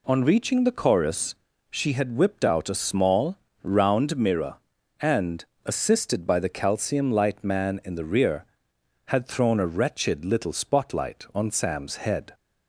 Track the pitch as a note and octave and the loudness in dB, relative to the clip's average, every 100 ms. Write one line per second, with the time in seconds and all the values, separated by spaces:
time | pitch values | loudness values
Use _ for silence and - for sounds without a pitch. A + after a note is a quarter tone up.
0 | - C3 C3 A3 - B3+ B3+ - C#3 G2 | 2 2 4 4 2 2 2 2 4 4
1 | D#2 A2 - - _ _ _ - D#3 C3 | 2 -2 -6 -8 _ _ _ -4 -2 -2
2 | B2+ A#2 G3 - G#2 E2 - F#2+ - F#2+ | -2 0 0 2 0 0 -2 -4 -4 2
3 | F#2+ F#2+ D3+ F#3+ _ _ - G2+ G2 G#2 | 4 4 0 -6 _ _ 0 4 4 4
4 | D3 D3 G#2 E2+ C#2+ - _ _ _ _ | 0 0 0 0 -2 -8 _ _ _ _
5 | D3+ B2+ F2 E2+ - _ - - - A3 | 0 0 -2 -6 -12 _ -8 -4 2 0
6 | - A2 E2+ F2+ F2+ - G2+ G#2 - C#3+ | 2 -4 0 0 0 -2 -2 0 -2 -2
7 | C#3 G#2+ G#2 G2+ G2+ F#2+ F#2+ G2 G2 E2+ | 0 2 0 -2 -4 -2 -2 -4 -6 -8
8 | D#2+ A2 A#2 D2 - _ _ _ _ _ | -2 0 0 -2 -8 _ _ _ _ _
9 | - C3+ B2+ - A#2+ A2 F2 F2 C#3 - | -4 -4 -2 0 2 2 0 0 -2 -2
10 | - D2+ F2 A2+ E2+ - - C#3+ - D#2+ | -4 -2 -2 -2 -2 -6 0 0 0 -6
11 | C2+ - - G2 A2 - F2+ D2 C#2 - | -6 -10 -8 -4 -2 -2 -2 -4 -6 -6
12 | A2 F2+ - - _ _ | -4 -4 -6 -20 _ _